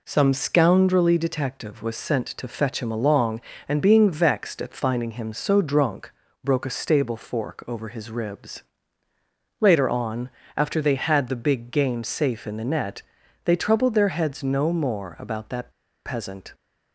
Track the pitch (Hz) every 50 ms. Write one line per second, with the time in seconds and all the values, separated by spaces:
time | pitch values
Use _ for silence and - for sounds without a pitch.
0 | _ - - 156 143 135 135 - - - - 170 165 170 180 190 190 185 180 185
1 | 175 170 170 165 160 165 - 156 147 131 - _ - 104 101 - 123 117 113 -
2 | - - 151 131 123 - - - - 127 - - 147 131 - - 123 113 113 110
3 | 120 143 151 135 120 113 110 113 - - - - - - 147 151 139 196 220 220
4 | 214 196 156 151 175 147 113 - - - - - - - - - - 131 127 120
5 | 120 117 104 117 113 110 107 - - - 202 202 180 135 139 147 139 113 92 -
6 | - - _ _ _ _ _ _ - 135 135 123 - 131 - - - - 160 143
7 | 135 113 117 110 - - - 117 110 87 - - - - 120 107 110 107 - 120
8 | 107 113 110 117 113 104 101 104 - - - - _ _ _ _ _ _ _ _
9 | _ _ _ _ _ _ _ _ _ _ _ _ 214 202 175 147 135 123 123 120
10 | 120 110 110 117 123 131 _ _ _ - - - 147 - - 160 139 151 139 131
11 | - - 156 143 131 120 131 120 117 147 139 120 117 123 - 147 143 131 120 117
12 | 117 - - - 151 135 117 - - 113 107 110 110 127 160 147 113 98 - -
13 | - _ _ _ _ _ _ _ _ - 175 175 - - 220 214 254 254 214 220
14 | 208 196 151 165 165 151 131 - 139 135 135 139 143 165 175 170 151 131 110 101
15 | 98 90 87 - 110 107 113 110 110 _ 131 123 - _ _ _ _ _ _ _
16 | _ - 131 117 - - 98 98 _ - - _ _ _ _ _ _ _